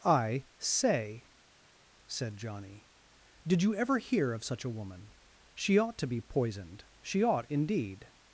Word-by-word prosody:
"I 135 -5 +3
say!" 110 +2 +2 0.8
said 115 -5 -4
Johnny. 100 -1 -12 0.6
"Did 180 0 +4
you 215 +2 +4
ever 245 +5 +2
hear 145 - +1
of 115 0 -7
such 125 +1 -4
a 120 -3 -4
woman! 105 -1 -12 0.4
She 205 -1 +5
ought 230 +1 0
to 150 - -2
be 120 -2 -3
poisoned. 105 - -4 0.2
She 195 +2 0
ought 230 -7 +2
indeed. 145 - -2
125 Hz, 145 wpm, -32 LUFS, -, 0.8 s, She